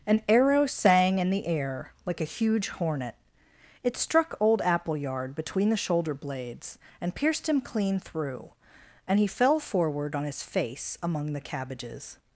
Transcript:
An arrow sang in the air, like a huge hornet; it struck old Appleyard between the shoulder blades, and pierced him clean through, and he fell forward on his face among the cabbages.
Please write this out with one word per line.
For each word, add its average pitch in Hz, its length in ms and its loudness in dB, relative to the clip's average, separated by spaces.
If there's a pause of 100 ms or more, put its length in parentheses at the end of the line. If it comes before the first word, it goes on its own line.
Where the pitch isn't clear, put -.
An 214 200 4
arrow 277 380 6
sang 185 540 4
in 180 100 2
the 196 160 0
air, 139 460 -2 (160)
like 175 120 -2
a 156 160 -4
huge 220 340 0
hornet; 147 440 -4 (720)
it 247 120 -2
struck - 440 0
old 220 240 4
Appleyard 143 720 0
between 190 340 0
the 220 80 2
shoulder 170 380 0
blades, 131 640 -10 (200)
and 175 140 -4
pierced - 340 -2
him 294 140 2
clean 196 380 -2
through, 143 500 -6 (580)
and 202 120 2
he 208 80 4
fell 277 320 2
forward 147 560 -2
on 143 80 -2
his 147 180 -6
face - 600 -6
among 151 300 -4
the 147 80 -6
cabbages. 131 760 -10 (180)